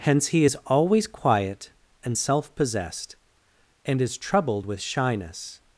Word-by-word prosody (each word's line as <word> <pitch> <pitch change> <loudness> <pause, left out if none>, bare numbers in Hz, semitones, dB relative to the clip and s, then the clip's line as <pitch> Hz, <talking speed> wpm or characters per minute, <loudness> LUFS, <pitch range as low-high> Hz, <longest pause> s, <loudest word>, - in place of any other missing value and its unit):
Hence 145 -1 +3
he 165 -3 +4
is 145 0 +4
always 180 +11 +4
quiet 100 - -1 0.3
and 120 -2 -2
self 145 +5 0
possessed 110 - -4 0.7
and 135 -2 -1
is 125 0 -2
troubled 110 - 0
with 100 -1 -7
shyness. 110 - -4
130 Hz, 135 wpm, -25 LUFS, 105-150 Hz, 0.7 s, he